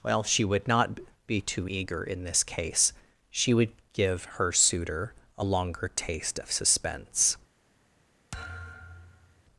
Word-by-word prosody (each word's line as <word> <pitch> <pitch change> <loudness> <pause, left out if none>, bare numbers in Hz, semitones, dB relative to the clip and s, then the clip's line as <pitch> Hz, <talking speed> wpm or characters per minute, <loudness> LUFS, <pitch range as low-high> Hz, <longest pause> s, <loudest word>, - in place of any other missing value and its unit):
Well, 110 +1 0
she 110 +2 +3
would 100 +2 -1
not 115 -2 +2 0.3
be 105 -4 -2
too 90 -2 -5
eager 95 0 -5
in 90 -1 -8
this 85 -1 +3
case; - - +2 0.4
she 125 - +2
would 115 -1 +3 0.2
give 95 -4 -1
her - - -1
suitor 85 -2 +3 0.2
a 105 - -3
longer 90 -3 -3
taste - - -4
of - - -16
suspense. - - +3
100 Hz, 125 wpm, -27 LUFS, 90-110 Hz, 0.4 s, she